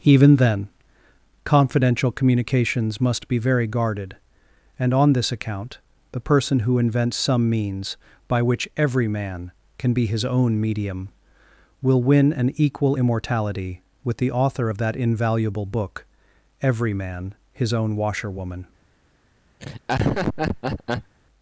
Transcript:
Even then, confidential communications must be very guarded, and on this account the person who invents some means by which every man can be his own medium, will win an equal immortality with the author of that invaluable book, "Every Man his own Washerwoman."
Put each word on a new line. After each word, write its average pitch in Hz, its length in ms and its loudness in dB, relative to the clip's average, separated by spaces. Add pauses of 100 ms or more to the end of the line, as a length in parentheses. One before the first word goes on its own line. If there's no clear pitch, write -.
Even 143 340 8
then, 107 300 0 (760)
confidential 127 680 2
communications 123 880 0
must 123 280 -2
be 123 100 -2
very 120 300 0
guarded, 107 480 -4 (640)
and 123 160 2
on 143 180 6
this 127 180 0
account 110 460 -8 (340)
the 120 100 -8
person 139 380 2
who 123 180 0
invents 120 400 0
some 120 320 0
means 101 480 -4 (320)
by 120 120 0
which 120 240 0 (120)
every 127 320 0
man 95 420 -6 (260)
can 123 140 0
be 117 140 2
his 107 180 -2
own 123 360 2
medium, 101 500 -4 (720)
will 131 200 4
win 143 300 4
an 131 240 0
equal 143 400 0
immortality 107 880 -2 (220)
with 120 140 -4
the 127 140 -2
author 127 380 0
of 107 120 -4
that 113 180 -2
invaluable 113 680 0
book, 98 380 -6 (560)
"Every 117 340 0
Man 95 400 -8 (180)
his 117 200 -2
own 110 220 0
Washerwoman." 95 720 -6 (2750)